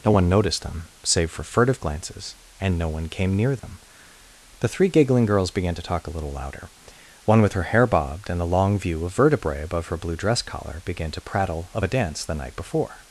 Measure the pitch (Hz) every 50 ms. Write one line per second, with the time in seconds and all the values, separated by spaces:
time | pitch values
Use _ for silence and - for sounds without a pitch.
0 | - 110 107 98 90 87 92 104 104 90 - - - - 80 82 82 - - -
1 | - - - 92 82 78 - - 82 - - 113 120 127 127 - - 82 73 76
2 | - - - - - - - - - - - - 95 95 90 82 85 80 78 80
3 | 82 82 - - 92 92 98 101 113 135 139 117 - - - - - - - -
4 | - - - - - - - - - - - - - 110 - - 185 196 160 160
5 | 147 127 127 123 117 104 104 101 92 90 - 101 90 87 85 82 - - 90 82
6 | - 78 82 80 78 71 69 67 67 69 - - - - - - - - - -
7 | - - - - - - 110 113 107 98 - 95 85 - - 113 127 117 - 85
8 | 71 67 73 95 104 - 90 87 87 85 90 92 95 98 104 98 - 90 82 78
9 | 85 87 - - 131 151 151 - - 80 71 71 76 78 85 85 82 - 87 78
10 | 85 85 82 80 - 101 117 - - - - - - - - 82 - - 87 -
11 | 82 78 - - - - - 101 98 90 82 82 85 - - 113 113 - - 131
12 | 110 82 73 - - - 85 73 67 62 - - 82 - - 160 131 - - -
13 | - -